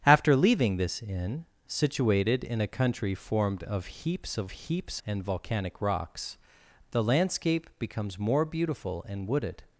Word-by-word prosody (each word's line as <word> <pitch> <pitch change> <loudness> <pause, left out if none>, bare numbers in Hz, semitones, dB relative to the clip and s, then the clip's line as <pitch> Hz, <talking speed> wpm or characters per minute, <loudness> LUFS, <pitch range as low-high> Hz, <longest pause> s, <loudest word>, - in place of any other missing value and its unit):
After 145 0 +9
leaving 130 - +5
this 90 +4 -2
inn, 100 - -5 0.2
situated 125 -5 +2
in 115 -1 -3
a 105 - +1
country 120 -6 0
formed 100 -1 -1
of 100 0 -4
heaps 165 - -5
of 95 -4 -4
heaps 170 - -5
and 100 -2 -3
volcanic 95 0 -3
rocks, 100 -2 -3 0.6
the 120 - +3
landscape 165 - +2
becomes 110 -4 -5
more 120 +9 +3
beautiful 155 - -3
and 100 -1 -6
wooded. 140 +7 -2
110 Hz, 140 wpm, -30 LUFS, 100-150 Hz, 0.6 s, After